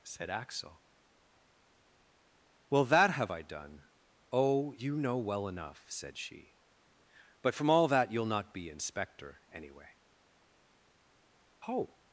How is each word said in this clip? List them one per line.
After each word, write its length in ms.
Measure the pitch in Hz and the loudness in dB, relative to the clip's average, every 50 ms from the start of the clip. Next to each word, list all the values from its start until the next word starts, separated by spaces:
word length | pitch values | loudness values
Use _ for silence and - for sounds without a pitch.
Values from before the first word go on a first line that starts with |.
| _ | _
Said 260 | - - - 85 85 | -14 -10 -8 -6 -6
Axel: 540 | 95 110 123 - - - - 80 82 - _ _ _ _ _ _ _ _ _ _ _ _ _ _ _ _ _ _ _ _ _ _ _ _ _ _ _ _ _ _ _ _ _ _ _ _ _ _ | -6 -6 -8 -10 -12 -12 -12 -14 -20 -20 _ _ _ _ _ _ _ _ _ _ _ _ _ _ _ _ _ _ _ _ _ _ _ _ _ _ _ _ _ _ _ _ _ _ _ _ _ _
"Well, 160 | 139 143 139 | 2 2 6
that 260 | 120 151 165 196 202 | 8 8 8 8 6
have 200 | 156 139 120 92 | 4 0 -2 -2
I 120 | 87 82 76 | -4 -8 -8
done?" 460 | - 78 73 73 73 76 73 69 _ _ _ _ _ _ _ _ _ | -12 -12 -12 -12 -14 -16 -20 -20 _ _ _ _ _ _ _ _ _
"Oh, 420 | - 127 135 135 139 139 143 147 123 | 2 2 4 4 2 2 0 -4 -8
you 240 | 107 123 139 147 | -8 -6 -4 -4
know 200 | 151 143 127 123 | -2 -2 -2 -2
well 300 | 127 113 101 101 101 101 | -2 -2 -2 -2 -2 -4
enough," 440 | 98 90 90 80 71 - - - - | -4 -6 -8 -10 -10 -12 -16 -14 -10
said 260 | - - - 69 - | -10 -10 -10 -10 -12
she. 420 | - - - - - - - _ _ _ _ _ _ _ _ _ _ _ _ _ - - - _ _ | -12 -14 -12 -14 -18 -20 -20 _ _ _ _ _ _ _ _ _ _ _ _ _ -20 -20 -20 _ _
"But 140 | - 127 - | 0 0 0
from 160 | - 147 151 | 2 4 6
all 160 | 160 165 165 | 6 6 6
that 240 | 147 139 131 123 101 | 6 6 4 4 4
you'll 140 | 110 117 113 | 0 -2 0
not 280 | 110 107 104 101 - - | 0 0 -2 -2 -4 -12
be 160 | 95 87 82 | -12 -12 -10
Inspector, 720 | 76 76 - - - 101 95 - _ - 71 71 71 - _ _ | -10 -8 -10 -6 -4 -6 -6 -6 _ -16 -16 -16 -16 -20 _ _
anyway." 400 | - 82 78 69 69 71 73 73 - _ _ _ _ _ _ _ _ _ _ _ _ _ _ _ _ _ _ _ _ _ _ _ _ _ _ _ _ _ _ _ _ _ - | -16 -16 -16 -16 -18 -20 -20 -20 -20 _ _ _ _ _ _ _ _ _ _ _ _ _ _ _ _ _ _ _ _ _ _ _ _ _ _ _ _ _ _ _ _ _ -10
"Ho!" 400 | - 247 247 - - - _ _ _ | -4 -4 -4 -4 -4 -10 _ _ _